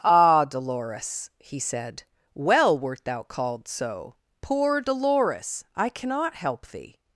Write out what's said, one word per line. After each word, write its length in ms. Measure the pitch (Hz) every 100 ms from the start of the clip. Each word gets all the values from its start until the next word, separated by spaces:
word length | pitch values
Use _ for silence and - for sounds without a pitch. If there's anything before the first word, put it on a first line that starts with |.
"Ah, 420 | - 170 170 156
Dolores," 840 | 143 131 131 123 113 110 - - - _
he 220 | - 139
said, 440 | - 120 117 - _ _ _
"well 440 | - 143 269 262 147
wert 280 | 131 131
thou 180 | - 123
called 440 | - - 123 120 -
so. 480 | - 120 95 - _ _ _
Poor 400 | - 277 285 285
Dolores! 840 | 269 262 277 285 220 107 - - -
I 140 | - 233
cannot 440 | - 254 269 330
help 320 | - 160 123 -
thee." 280 | 90 64 _ _